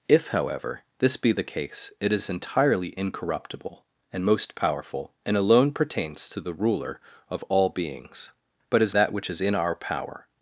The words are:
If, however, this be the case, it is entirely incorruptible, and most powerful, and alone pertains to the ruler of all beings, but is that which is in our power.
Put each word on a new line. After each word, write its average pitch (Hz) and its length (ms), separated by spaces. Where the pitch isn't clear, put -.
If, 160 220
however, 71 540
this 131 180
be 117 140
the 95 120
case, - 560
it 104 140
is 101 160
entirely 95 680
incorruptible, 87 840
and 92 100
most 107 320
powerful, 71 560
and 104 100
alone 113 360
pertains 92 580
to - 100
the 87 140
ruler 80 460
of 87 200
all 95 200
beings, 69 640
but 113 120
is 107 140
that 104 200
which 101 180
is 87 120
in 101 140
our 85 180
power. - 540